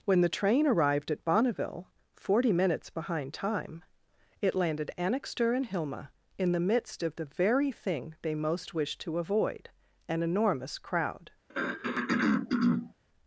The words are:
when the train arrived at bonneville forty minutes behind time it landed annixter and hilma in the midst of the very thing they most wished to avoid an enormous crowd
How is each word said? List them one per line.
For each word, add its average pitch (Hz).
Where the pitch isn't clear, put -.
when 185
the 175
train 233
arrived 151
at 147
bonneville 185
forty 233
minutes 175
behind 156
time 185
it 196
landed 156
annixter 233
and 254
hilma 156
in 180
the 175
midst 196
of 160
the 160
very 240
thing 156
they 156
most 156
wished 156
to 165
avoid 175
an 165
enormous 170
crowd 160